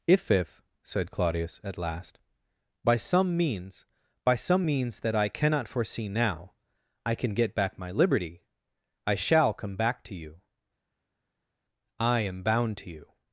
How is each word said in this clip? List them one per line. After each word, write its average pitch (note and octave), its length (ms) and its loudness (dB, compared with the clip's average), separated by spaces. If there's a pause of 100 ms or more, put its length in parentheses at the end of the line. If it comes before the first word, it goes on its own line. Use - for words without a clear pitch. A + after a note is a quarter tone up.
If," F#3 240 4
if F#2 300 2 (220)
said F2+ 280 -2
Claudius E2+ 520 0
at G2 140 -8
last," E2+ 420 -6 (640)
by A#2+ 140 4
some F3+ 400 0
means, G#2 480 -2 (380)
by B2+ 120 4
some F3+ 320 0
means C3 360 0
that A2+ 140 -2
I G#2+ 140 2
cannot D3+ 380 0
foresee A2+ 420 -4
now, G2 440 -2 (520)
I A2+ 100 0
can A2 180 -2
get A2 220 0
back G2 240 -2
my F2+ 120 -8
liberty, G2 520 0 (640)
I G#2 80 2
shall D#3 380 4
come G2+ 220 -8
back A2+ 300 -2
to G#2 100 -12
you. D#2+ 260 -12 (1600)
I A#2 220 2
am F#2 220 -4
bound A2 360 0
to - 120 -14
you. - 240 -16 (180)